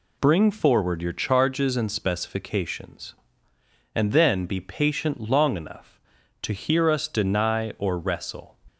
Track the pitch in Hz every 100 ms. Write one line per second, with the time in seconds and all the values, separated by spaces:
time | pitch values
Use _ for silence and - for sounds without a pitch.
0 | _ _ 139 170 214 202 147 117 90 85
1 | 85 87 - 127 131 131 139 123 110 -
2 | 95 87 - 101 - 104 85 - - -
3 | - _ _ _ _ _ _ _ _ -
4 | 104 135 156 95 90 95 - - 151 147
5 | 156 - 110 135 151 92 78 - - _
6 | _ _ _ _ - 101 - 160 160 151
7 | - - 98 104 113 113 110 - 101 90
8 | 87 87 - 80 - _ -